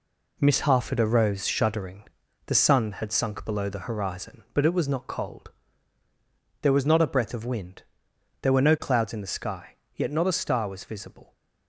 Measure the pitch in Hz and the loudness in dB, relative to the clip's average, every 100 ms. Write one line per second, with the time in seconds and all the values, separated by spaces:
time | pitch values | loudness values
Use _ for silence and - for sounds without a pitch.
0 | _ _ _ _ 143 - 151 127 - 117 | _ _ _ _ 2 4 2 2 2 0
1 | 110 117 107 98 - - 113 104 95 98 | 2 4 2 0 -4 0 0 0 -8 -12
2 | - _ _ _ - 123 - 139 110 101 | -20 _ _ _ -2 0 4 4 2 -4
3 | 110 - 110 104 - 104 101 95 - 107 | -4 -2 -4 -6 -4 -2 -2 -4 -6 -4
4 | 98 90 - - - - 147 180 139 135 | -4 -4 -12 -16 -4 2 2 2 0 -2
5 | - - 98 98 - _ _ _ _ _ | -4 -6 -6 -8 -18 _ _ _ _ _
6 | _ _ _ _ _ _ 143 139 135 165 | _ _ _ _ _ _ 2 2 4 4
7 | 160 135 113 117 117 120 90 - _ _ | 4 0 -2 -6 -4 -6 -8 -16 _ _
8 | _ _ _ _ 135 131 143 156 - 123 | _ _ _ _ 2 4 4 2 2 0
9 | 110 110 98 - 113 90 - _ _ - | 0 -4 -8 -6 -6 -8 -12 _ _ -4
10 | 127 151 185 175 - 123 104 98 - 104 | -2 0 0 -2 -2 -2 -2 -6 -10 -10
11 | - - - _ _ _ | -10 -18 -20 _ _ _